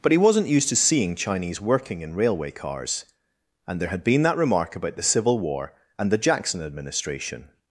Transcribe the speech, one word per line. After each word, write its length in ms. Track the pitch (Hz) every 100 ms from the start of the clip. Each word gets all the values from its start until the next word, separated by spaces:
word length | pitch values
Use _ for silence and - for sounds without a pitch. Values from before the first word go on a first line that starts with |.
But 100 | 147
he 60 | 165
wasn't 300 | 208 220 185
used 220 | 147 -
to 60 |
seeing 400 | 120 - 156 90
Chinese 460 | 87 - 95 87 85
working 400 | 104 131 - 90
in 140 | 80
railway 360 | 85 117 90 71
cars. 540 | - 76 69 62 - - _ _ _ _ _ -
And 120 | 87
there 100 | 85
had 140 | 92
been 200 | 117 135
that 140 | 160 165
remark 380 | 151 92 82
about 200 | 92 85
the 80 | -
Civil 360 | - 120 113 120
War 340 | 82 69 71 _ _ -
and 120 | 101
the 60 | 107
Jackson 440 | 156 156 - 92
Administration. 880 | 78 73 69 - - 69 - 64 65 _ _